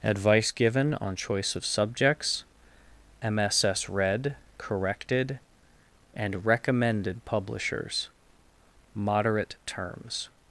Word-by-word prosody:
"Advice 105 +1 +5
given 135 +5 +3
on 95 -2 -5
choice 95 +1 -1
of - - -7
subjects, 125 +7 +2 0.8
M 110 -1 -1
S 105 -1 +4
S. 95 0 +1
read, 100 +9 0 0.2
corrected, 125 +7 -2 0.8
and 100 -3 -4
recommended 115 -3 +2
publishers. 105 -4 -3 0.9
Moderate 105 0 0
terms." - - -7
105 Hz, 90 wpm, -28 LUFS, 100-120 Hz, 0.9 s, Advice